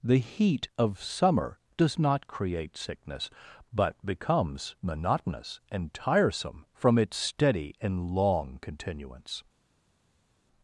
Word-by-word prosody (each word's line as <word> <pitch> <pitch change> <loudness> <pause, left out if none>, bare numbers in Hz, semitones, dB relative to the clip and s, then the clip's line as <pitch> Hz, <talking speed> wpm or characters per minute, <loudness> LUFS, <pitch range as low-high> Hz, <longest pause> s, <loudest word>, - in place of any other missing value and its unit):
The 125 +2 +6
heat 140 - +2
of 105 -5 +2
summer 185 0 +2 0.2
does 165 -3 +4
not 140 -2 +3
create 85 -6 -5
sickness, - - -7 0.4
but - - 0
becomes 70 -4 -1
monotonous 80 +4 -2
and 85 -6 -5
tiresome - - +1
from 120 -2 +5
its 110 - +2
steady 90 - +1
and 90 -4 -2
long 90 -9 +1
continuance. 65 -3 -9
95 Hz, 105 wpm, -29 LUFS, 80-130 Hz, 0.4 s, The